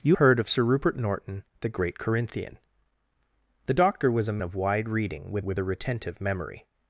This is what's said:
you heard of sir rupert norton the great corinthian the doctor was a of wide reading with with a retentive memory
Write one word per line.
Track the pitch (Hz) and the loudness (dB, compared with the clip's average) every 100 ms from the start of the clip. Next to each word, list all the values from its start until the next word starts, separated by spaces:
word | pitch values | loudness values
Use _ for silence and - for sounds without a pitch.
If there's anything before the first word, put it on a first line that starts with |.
you | 143 | 4
heard | 185 139 120 | 6 6 6
of | 107 | 2
sir | - | 0
rupert | 117 135 175 - | 2 2 0 0
norton | 110 101 - 98 - _ | -2 -4 -6 -12 -12 _
the | 117 | -6
great | 110 87 - | -2 -4 -2
corinthian | - 113 117 107 - - _ _ _ _ _ _ _ _ _ _ - | -2 -2 -2 -6 -10 -14 _ _ _ _ _ _ _ _ _ _ -2
the | 135 | 4
doctor | 180 - 135 | 4 4 2
was | 117 107 | 2 0
a | 104 | -2
of | 107 | -4
wide | 95 95 104 110 | -2 0 0 0
reading | 110 104 76 90 | -2 -2 -6 -6
with | 101 | -6
with | 98 95 | -2 -2
a | |
retentive | 95 95 - 117 - - | -2 -2 -4 -4 -6 -4
memory | 101 95 65 50 _ _ | -4 -4 -6 -12 _ _